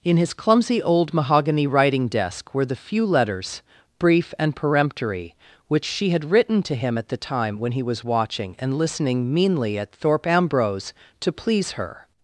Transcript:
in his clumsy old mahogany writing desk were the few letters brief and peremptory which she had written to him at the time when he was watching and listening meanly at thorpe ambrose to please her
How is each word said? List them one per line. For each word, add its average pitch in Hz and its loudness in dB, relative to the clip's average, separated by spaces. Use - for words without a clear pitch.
in 175 4
his 170 2
clumsy 226 2
old 170 2
mahogany 151 2
writing 135 2
desk 101 -4
were 135 0
the 127 -6
few 220 -4
letters 113 0
brief 170 2
and 151 0
peremptory 135 -2
which 151 0
she - -2
had 160 0
written 220 2
to 151 -4
him 117 -2
at 113 -6
the 123 -4
time 110 -4
when 120 -2
he 131 -2
was 117 -4
watching 113 -2
and 131 -2
listening 131 -2
meanly 156 0
at 104 -8
thorpe 151 0
ambrose 139 0
to - -2
please 208 -2
her - -10